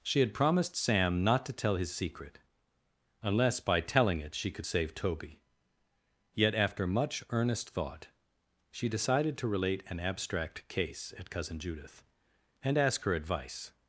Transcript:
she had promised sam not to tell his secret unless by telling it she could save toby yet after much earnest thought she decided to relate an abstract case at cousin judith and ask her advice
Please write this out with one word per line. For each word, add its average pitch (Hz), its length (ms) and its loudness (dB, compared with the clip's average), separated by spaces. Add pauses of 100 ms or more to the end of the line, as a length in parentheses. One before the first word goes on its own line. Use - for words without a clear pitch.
she - 160 0
had 117 140 4
promised 165 420 2
sam 90 480 4
not 117 220 4
to 123 80 -8
tell 104 220 0
his 87 180 -2
secret - 460 -8 (840)
unless 113 380 2
by 87 200 2
telling 92 400 4
it 73 140 -10
she - 160 -4
could 85 160 -10
save 82 280 -2
toby 78 480 -4 (960)
yet 107 200 4
after 104 300 0
much 110 460 -2
earnest 117 380 0
thought 73 400 -6 (640)
she - 180 -4
decided 131 480 0
to 127 100 -4
relate 95 400 0
an 87 120 -6
abstract 87 680 -4
case - 480 -4
at - 140 -14
cousin 82 280 -6
judith 80 440 -10 (600)
and 143 140 0
ask 139 260 2
her 95 120 2
advice 78 580 -6 (160)